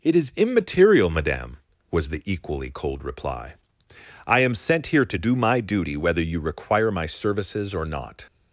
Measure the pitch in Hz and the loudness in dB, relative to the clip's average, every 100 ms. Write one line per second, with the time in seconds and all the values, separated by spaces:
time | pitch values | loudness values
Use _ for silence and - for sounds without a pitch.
0 | 156 170 143 - 220 240 - - 202 180 | 4 2 2 0 2 2 0 6 8 8
1 | 90 80 73 65 60 62 _ _ _ 85 | 4 2 0 -4 -8 -16 _ _ _ -4
2 | 73 78 - 90 - 71 64 - 71 67 | -2 -8 -6 -6 -4 -6 -6 -8 -6 -6
3 | 67 - 71 64 57 - _ _ _ - | -10 -8 -8 -8 -12 -20 _ _ _ -20
4 | - - - 123 127 117 - 165 - 151 | -20 -16 0 2 2 0 0 0 2 0
5 | 123 98 107 127 113 123 98 101 78 71 | 2 -2 0 2 2 0 0 -2 -2 -2
6 | 85 85 82 82 78 - - 107 110 92 | 0 0 -2 -4 -6 -8 -2 0 0 -2
7 | 80 - 104 104 98 107 101 95 78 73 | -6 -2 -2 -2 -4 -6 -6 -6 -6 -8
8 | 57 - - _ _ | -10 -16 -20 _ _